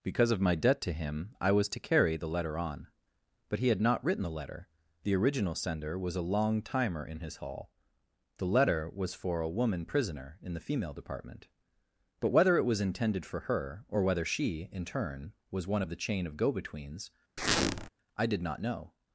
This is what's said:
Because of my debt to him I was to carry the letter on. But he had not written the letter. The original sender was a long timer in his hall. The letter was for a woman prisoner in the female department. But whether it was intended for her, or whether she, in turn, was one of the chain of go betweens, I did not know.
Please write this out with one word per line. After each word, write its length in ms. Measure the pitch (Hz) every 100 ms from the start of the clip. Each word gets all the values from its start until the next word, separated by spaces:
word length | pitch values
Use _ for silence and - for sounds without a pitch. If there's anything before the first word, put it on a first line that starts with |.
Because 280 | 98 - 120
of 100 | 101
my 140 | 95
debt 260 | 85 117 139
to 120 | -
him 420 | 78 76 76 98 -
I 120 | 95
was 180 | 101 101
to 100 | -
carry 380 | - 160 85 80
the 120 | 80
letter 280 | 87 80 78
on. 300 | 82 73 82 _ _ _ _ _ _
But 100 | 104
he 80 | 123
had 120 | -
not 240 | 113 120
written 200 | 139 190
the 100 | 87
letter. 380 | 78 71 - - _ _ _
The 100 | 101
original 420 | 95 120 143 92 80
sender 440 | 92 82 76 90
was 160 | 90 87
a 60 |
long 400 | 87 101 110 110
timer 440 | - 131 117 80 -
in 140 | 80
his 180 | 78 -
hall. 340 | 69 67 - _ _ _ _ _ _ -
The 80 | 90
letter 440 | 113 139 82 78
was 200 | 98 92
for 280 | - 92 85
a 80 | 82
woman 360 | 92 120 90 82
prisoner 520 | 147 107 73 67 76
in 120 | 90
the 80 | 82
female 320 | - 147 82
department. 560 | 76 - 65 - - - _ _ _ _ _ _ _
But 100 | 113
whether 240 | 131 185 170
it 100 | 113
was 140 | 104
intended 460 | 98 90 113 95 -
for 160 | 90
her, 440 | - 107 69 87 -
or 140 | 107
whether 200 | 92 87
she, 460 | 82 - 139 80 87
in 140 | 95 85
turn, 480 | 139 90 69 78 - _
was 160 | 98 90
one 140 | 104
of 100 | 90
the 60 | 85
chain 320 | - 98 85
of 100 | 76
go 140 | 120
betweens, 580 | 107 - 78 71 85 - _ _ - - - - - - _ _ -
I 100 | 117
did 160 | 98
not 200 | 85 -
know. 300 | 113 90 78 _ _